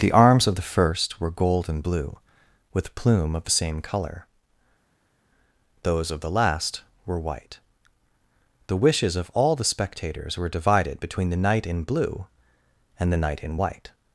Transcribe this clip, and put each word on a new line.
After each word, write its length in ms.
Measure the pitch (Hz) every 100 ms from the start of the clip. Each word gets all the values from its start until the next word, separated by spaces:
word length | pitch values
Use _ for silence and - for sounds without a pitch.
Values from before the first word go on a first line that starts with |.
The 100 | 95
arms 360 | 107 120 127 -
of 80 |
the 80 | 92
first 580 | - - 85 80 - -
were 80 | 82
gold 400 | 82 90 90 85
and 140 | 78
blue, 380 | 82 87 71 - _ _ _ _ _
with 240 | 95 - -
plume 400 | 120 110 80 80
of 80 |
the 80 | -
same 320 | - 82 78
color; 460 | - 104 85 85 - _ _ _ _ _ _ _ _ _ _ _ _ _ _ _
those 280 | 90 82 80
of 100 | 76
the 80 | 80
last 540 | 101 110 78 - - _ _ -
were 120 | 87
white. 400 | 80 64 _ - _ _ _ _ _ _ _ _ _ _ -
The 100 | 95
wishes 400 | 139 151 104 87
of 140 | -
all 240 | - 147 151
the 80 |
spectators 720 | 107 - 101 - 82 76 69 -
were 140 | 87
divided 500 | 85 98 104 76 69
between 300 | 82 - 90
the 80 | 87
knight 260 | 98 110 85
in 180 | 85
blue 420 | 80 151 - - 95 _ _ _ _ _ _ _
and 100 | 90
the 60 | 85
knight 260 | 78 71
in 160 | 78 80
white. 360 | 95 - - _ _